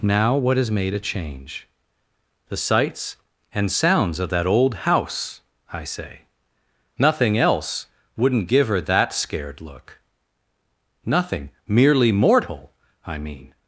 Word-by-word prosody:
Now 105 +4 +2
what 130 -2 +1
has 125 -4 0
made 95 -2 -1
a 105 - -2
change? 75 -10 -8 0.8
The - - -6
sights - - -1 0.4
and 100 -2 -1
sounds 85 0 +2
of 90 - -3
that 90 -1 -1
old 120 +5 +3
house, 85 - -2 0.3
I - - -8
say. - - -10 0.8
Nothing 130 -6 +3
else - - 0 0.3
wouldn't 120 -5 +1
give 135 +2 +4
her 100 -4 0
that - - +1
scared 70 0 -5
look 80 -3 -17 1.1
nothing 70 -1 -1 0.2
merely 125 +2 +5
mortal, 100 0 +2 0.3
I 80 - -7
mean." 70 -3 -12
105 Hz, 125 wpm, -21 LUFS, 80-125 Hz, 1.1 s, merely